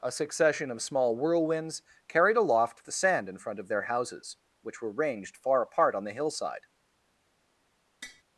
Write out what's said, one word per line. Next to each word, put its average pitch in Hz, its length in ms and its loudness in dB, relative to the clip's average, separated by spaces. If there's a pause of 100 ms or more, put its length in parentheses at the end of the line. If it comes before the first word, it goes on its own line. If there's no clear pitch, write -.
A 127 80 -4
succession 151 600 0
of 113 100 -8
small 127 340 0
whirlwinds 160 680 0 (240)
carried 196 300 4
aloft 117 480 2
the - 60 -12
sand 151 380 2
in 95 80 -10
front 107 220 -8
of 95 80 -12
their 104 160 0
houses, 120 540 -4 (240)
which - 200 -12
were 113 100 -6
ranged 110 460 -4
far 131 240 2
apart 139 320 2
on 101 100 -4
the 104 100 -8
hillside. 117 520 -6 (1700)